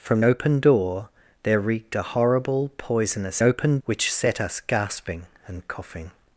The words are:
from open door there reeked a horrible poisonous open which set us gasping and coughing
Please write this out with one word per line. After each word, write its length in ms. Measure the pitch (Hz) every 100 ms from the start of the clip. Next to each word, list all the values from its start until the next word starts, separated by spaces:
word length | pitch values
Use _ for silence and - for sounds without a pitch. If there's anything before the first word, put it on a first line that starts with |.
from 200 | - 113
open 380 | 113 127 151 143
door 480 | 147 120 92 92 107 _ _ _
there 140 | 107 107
reeked 360 | 104 113 -
a 80 | 107
horrible 680 | - 123 120 127 131 135 139 -
poisonous 680 | - 113 107 107 95 -
open 380 | 120 120 151 139 -
which 260 | 107 -
set 280 | - 123 -
us 200 | 101 -
gasping 680 | - 110 104 - - 85 87 _ -
and 200 | 87 -
coughing 420 | - - 85 82 _ _